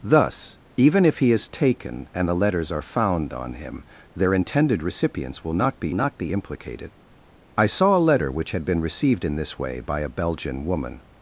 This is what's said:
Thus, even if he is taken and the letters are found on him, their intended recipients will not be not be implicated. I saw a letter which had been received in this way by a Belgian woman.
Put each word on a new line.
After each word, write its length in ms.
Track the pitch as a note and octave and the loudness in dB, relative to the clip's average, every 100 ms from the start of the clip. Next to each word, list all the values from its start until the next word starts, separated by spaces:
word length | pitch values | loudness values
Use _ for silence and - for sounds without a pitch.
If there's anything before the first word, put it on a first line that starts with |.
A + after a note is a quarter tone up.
Thus, 540 | G2+ D3 D#2 - - - - - | 4 4 4 -2 -14 -18 -8 4
even 280 | C#3 F#3+ | 4 6
if 140 | F3 - | 4 4
he 120 | B2+ | 2
is 160 | A2+ - | 2 0
taken 600 | - C#3 - - B1 B1 | 0 0 0 -6 -10 -8
and 140 | F2+ F2 | -2 0
the 60 | |
letters 380 | F2+ G2+ F2+ D#2 | 2 2 0 -2
are 100 | D#2 | -6
found 520 | - B2 G#2+ F2 C#2+ | -4 -2 0 0 -2
on 200 | B1+ B1+ | -6 -10
him, 320 | B1 C2+ C#2 - - - | -10 -12 -12 -16 -20 -18
their 180 | - F#2 | 0 2
intended 480 | F#2+ F2+ C#3+ D3+ G2 | 2 2 2 2 2
recipients 640 | E2 - D#3+ - C2 - | -2 -2 -2 -2 -8 -8
will 100 | E2 | -4
not 260 | E2+ C3 - | 0 0 -2
be 160 | D#2+ | -4
not 240 | F2+ C#3 - | -2 -2 -4
be 160 | F2+ | -4
implicated. 600 | G2 - - - A#1 - - _ - - - _ - | -4 -6 -12 -10 -12 -14 -18 _ -20 -20 -20 _ 0
I 100 | A2 | 0
saw 300 | - F#3+ F#3+ | 2 4 4
a 40 | |
letter 300 | E3 C3+ C#2+ | 4 2 0
which 220 | C#2 - | -4 -4
had 120 | F#2 | -4
been 160 | D2+ E2+ | -2 0
received 440 | D#2+ - C#3+ G2+ | -2 0 0 0
in 120 | E2 D2 | 0 -4
this 220 | D2+ - | -6 -6
way 220 | C2 B1+ | -6 -6
by 200 | B1 D2+ | -4 -4
a 80 | C#2+ | -4
Belgian 560 | B1 E2+ E2 C#2+ C2 | -2 -2 -2 -6 -6
woman. 380 | D#2 F2 B1 B1+ - - | -4 -4 -4 -10 -20 -20